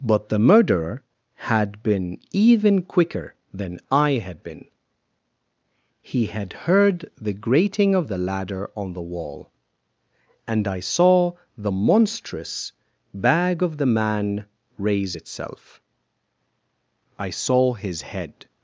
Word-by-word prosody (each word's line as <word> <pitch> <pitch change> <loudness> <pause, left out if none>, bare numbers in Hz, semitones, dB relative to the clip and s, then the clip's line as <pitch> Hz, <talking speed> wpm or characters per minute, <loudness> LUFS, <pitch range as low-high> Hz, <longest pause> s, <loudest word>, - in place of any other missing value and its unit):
"But 110 -4 +1
the 105 - +1
murderer 115 - +4 0.3
had 105 -1 -1
been 95 -5 -1
even 210 -2 +5
quicker 175 -1 -1 0.2
than 95 -3 -7
I 145 +1 +4
had 95 - -5
been. - - -13 1.4
He 120 -3 -1
had 100 -3 -7
heard 190 -1 +2
the 105 -2 -3
grating 190 - +2
of 180 -5 +1
the 95 - -4
ladder 95 +1 -4
on 100 -4 -6
the 90 - -8
wall, 85 -4 -9 1.0
and 110 -2 -1
I 95 -2 -3
saw 175 - +4 0.2
the 105 -2 -3
monstrous 215 - 0 0.4
bag 170 - +2
of 170 -4 -1
the 145 - -1
man 105 -3 0 0.3
raise 100 -3 -1
itself. 85 - -11 1.4
I - - -5
saw 130 0 +2
his 95 -7 -6
head. - - -10
110 Hz, 120 wpm, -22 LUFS, -, 1.4 s, even